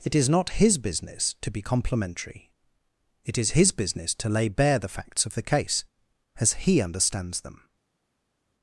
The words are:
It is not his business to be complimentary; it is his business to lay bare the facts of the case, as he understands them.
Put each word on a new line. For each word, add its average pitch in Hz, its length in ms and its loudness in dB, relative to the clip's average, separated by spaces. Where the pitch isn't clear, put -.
It - 120 -2
is 139 120 4
not 175 300 2
his 202 220 6
business - 600 -4
to - 100 -6
be 101 100 -6
complimentary; 110 880 -4
it - 140 -4
is 117 160 0
his 185 180 6
business 87 440 -4
to - 140 -4
lay 110 200 2
bare 135 300 2
the 95 100 -6
facts - 380 -4
of 110 80 -10
the 113 80 -4
case, - 420 0
as - 240 0
he 185 160 6
understands 90 640 -4
them. - 280 -18